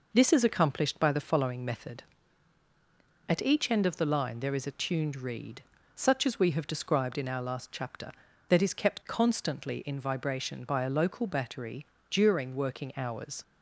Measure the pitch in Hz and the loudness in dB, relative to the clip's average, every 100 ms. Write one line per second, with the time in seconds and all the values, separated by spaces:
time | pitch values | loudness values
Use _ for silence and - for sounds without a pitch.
0 | _ 220 254 294 226 - 156 - 147 - | _ 4 6 6 4 4 2 4 -2 2
1 | 151 143 - 151 127 123 123 117 - 120 | 2 2 0 2 2 -2 -6 -6 -8 -14
2 | - _ _ _ _ _ _ _ _ _ | -18 _ _ _ _ _ _ _ _ _
3 | _ _ - - 262 294 - 220 185 - | _ _ -4 -2 2 0 2 2 2 0
4 | 156 147 123 117 139 139 135 - - 165 | 0 2 0 -2 -2 -2 -4 -6 -2 0
5 | 151 135 127 117 113 113 - _ _ - | -2 -4 -6 -6 -10 -14 -18 _ _ 0
6 | - 269 277 - 180 147 143 156 - 147 | 2 2 0 2 2 2 -4 -6 0 0
7 | 127 143 131 131 127 127 - - 127 - | 0 -4 -4 -4 -4 -6 -8 -8 -8 -8
8 | 120 - - _ _ 175 190 - 202 - | -14 -14 -20 _ _ 4 4 2 0 0
9 | - - 233 - - 135 139 123 - 139 | -8 2 2 2 -2 -4 -4 -6 -4 -6
10 | 131 131 139 131 - 135 123 139 131 139 | -4 -2 -2 -4 -6 -8 -2 0 2 2
11 | 180 - 220 143 120 - 117 120 - _ | 0 0 -2 -2 -4 -8 -8 -10 -14 _
12 | _ - 214 175 127 131 139 - 131 139 | _ 4 4 4 -2 -2 -4 -4 -10 -6
13 | 123 113 - - - _ | -6 -6 -10 -12 -14 _